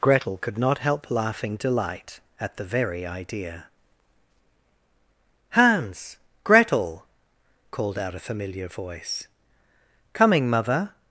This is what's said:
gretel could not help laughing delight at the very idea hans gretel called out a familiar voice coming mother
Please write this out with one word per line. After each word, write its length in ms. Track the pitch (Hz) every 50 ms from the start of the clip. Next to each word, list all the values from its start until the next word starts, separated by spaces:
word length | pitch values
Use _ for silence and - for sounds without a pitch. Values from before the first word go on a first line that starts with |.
gretel 360 | - 139 135 131 - 104 95
could 200 | 92 - 120 101
not 220 | 107 123 131 143 -
help 320 | - 147 147 151 - -
laughing 460 | 123 117 110 110 107 - - 104 104
delight 640 | 107 - 131 127 117 98 85 90 95 - - - - _ _ _ -
at 180 | 107 101 _
the 60 | - 101
very 420 | 92 107 123 123 98 87 87 90
idea 640 | 87 87 92 92 - - 104 92 85 82 82 - - _ _ _ _ _ _ _ _ _ _ _ _ _ _ _ _ _ _ _ _ _ _ _ _ _ _ _ _ _ _ _ _ _ _ _ _
hans 680 | - 226 247 240 220 185 233 101 90 - - - - _ _ _ _ _ _
gretel 640 | - 214 226 226 - 156 117 95 85 80 - - _ _ _ _ _ _ _ _ _ _ _ _ _
called 300 | - - 110 104 95 98
out 160 | 98 92 87
a 40 | 92
familiar 480 | - - 113 104 101 95 92 95 92
voice 600 | 87 - - 95 90 85 82 - - - - - _ _ _ _ _ _ _ _ _ _ _ _ _ _ _ _ _ _
coming 360 | - 220 220 190 151 131 120
mother 460 | 117 113 110 117 127 156 202 208 _ _ _ _